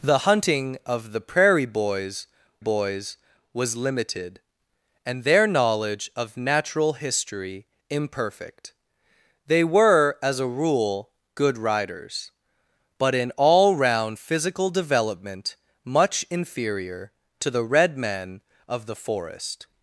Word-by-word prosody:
The 140 -1 +3
hunting 160 -11 +2
of 115 -3 -5
the 115 - -5
prairie 180 -6 +5
boys 100 -3 -4 0.3
boys 100 -2 -3 0.4
was 120 -1 -2
limited 115 -8 -4 0.7
and 125 +1 -5
their 200 - +6
knowledge 110 - 0
of 115 -2 -6
natural 150 +4 0
history 100 -8 -4 0.2
imperfect. 145 0 -7 0.7
They 165 +2 +4
were, 165 -4 +6
as 135 -1 -1
a 130 - -1
rule, 120 -8 -1 0.3
good 140 -4 +1
riders, 110 -1 -4 0.7
but 135 0 +2
in 125 -1 0
all 180 +7 +7
round 115 -5 +1
physical 180 +4 -1
development 110 - -2 0.3
much 145 +10 +2
inferior 105 - -6 0.3
to 145 - -2
the 120 -1 0
red 145 +7 +4
men 95 -6 -6 0.3
of 120 -2 -6
the 110 - -9
forest. - - -7
125 Hz, 115 wpm, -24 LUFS, 105-150 Hz, 0.7 s, all